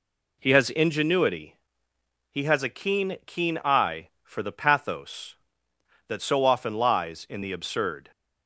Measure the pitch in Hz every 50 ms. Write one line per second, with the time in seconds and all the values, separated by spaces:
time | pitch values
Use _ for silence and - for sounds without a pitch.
0 | _ _ _ _ _ _ _ _ - 135 131 139 127 - - - 156 165 147 151
1 | 151 156 180 185 156 107 90 80 78 76 _ _ _ _ _ _ _ _ _ _
2 | _ _ _ _ _ _ _ 139 139 156 156 139 135 120 - - - 196 196 202
3 | 196 190 185 - _ - - 180 175 170 160 - - 143 139 127 104 85 80 82
4 | 90 _ _ _ _ _ - - 98 101 - - - 147 147 139 - - 87 71
5 | 71 - - - - - - _ _ _ _ _ _ _ _ _ _ _ _ _
6 | _ _ 110 98 - - 143 139 135 131 127 117 - 117 107 110 120 123 110 92
7 | 85 82 82 - - _ - 101 98 98 92 87 - - - 117 104 92 78 69
8 | _ - _ _ _ _ _ _ _